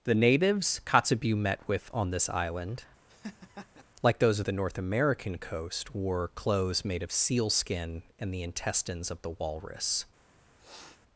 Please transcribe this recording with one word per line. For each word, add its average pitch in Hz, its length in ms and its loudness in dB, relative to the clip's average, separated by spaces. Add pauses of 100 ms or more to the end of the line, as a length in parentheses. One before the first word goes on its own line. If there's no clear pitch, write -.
The 120 120 4
natives 151 680 4
Kotzebue 117 520 4
met 101 320 0
with 98 260 -2
on 101 160 2
this 90 180 0
island, 87 580 -4 (1160)
like 120 160 4
those 107 220 4
of 101 60 -2
the 98 80 0
North 95 260 -2
American 104 580 0
coast, - 580 -8
wore 92 340 -2
clothes 95 580 0
made 90 160 -2
of 87 100 -6
seal 117 380 0
skin 82 520 -4 (160)
and 98 140 -4
the 90 100 -4
intestines 85 680 -4
of 87 100 -8
the - 80 -8
walrus. - 760 -6 (1080)